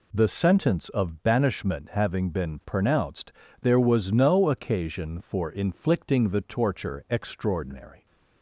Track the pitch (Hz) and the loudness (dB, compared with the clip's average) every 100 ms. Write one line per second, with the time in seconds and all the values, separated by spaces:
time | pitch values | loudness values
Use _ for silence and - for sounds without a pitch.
0 | _ 107 110 - 170 196 131 87 - 110 | _ 0 0 4 4 4 2 0 -2 -4
1 | 92 80 110 120 143 - 98 78 76 104 | -4 -2 0 2 2 0 -4 -4 -4 -2
2 | 104 92 92 80 85 76 - 98 104 147 | 0 0 -2 -2 -4 -6 -6 -2 0 0
3 | 76 - - - - - 127 123 120 117 | -2 -8 -18 -20 -20 -4 2 4 4 2
4 | 92 113 135 190 175 135 - 101 82 - | 2 2 4 4 2 0 -2 -2 -2 -6
5 | 80 82 - 98 80 101 98 - 156 170 | -6 -8 -6 -4 -4 -2 -4 -2 0 0
6 | - 131 110 101 - - 110 90 - 71 | 0 2 2 0 -4 -2 -2 -2 -8 -8
7 | - 117 - - 110 87 67 67 - - | -4 -4 -4 -6 -2 -2 -4 -12 -16 -20
8 | _ _ _ _ | _ _ _ _